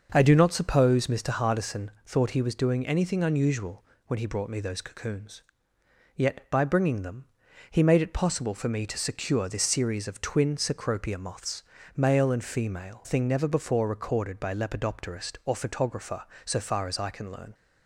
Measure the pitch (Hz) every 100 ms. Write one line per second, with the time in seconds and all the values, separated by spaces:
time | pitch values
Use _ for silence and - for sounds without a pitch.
0 | _ 147 139 147 170 - 175 147 127 127
1 | 120 117 - 120 113 110 - 110 101 -
2 | - 139 120 131 123 - 127 127 127 156
3 | 180 185 165 151 139 131 95 98 _ _
4 | _ 117 113 107 101 110 98 92 - -
5 | 113 98 104 - _ _ _ _ _ _
6 | _ - 135 - _ 135 143 180 185 113
7 | 90 110 - _ _ - - - 160 165
8 | 160 - 180 - 117 101 120 113 104 -
9 | - - - 135 95 104 - - 120 107
10 | 101 98 - 151 143 143 - 143 - 107
11 | - 95 95 - - - _ - - -
12 | 135 139 135 123 - - 113 90 95 104
13 | - 139 123 135 156 151 - 120 110 107
14 | - 117 101 98 95 101 110 107 107 -
15 | - 87 - - - 120 117 - 127 117
16 | - 90 - - - 123 - 104 92 90
17 | 101 - 101 92 104 - _ _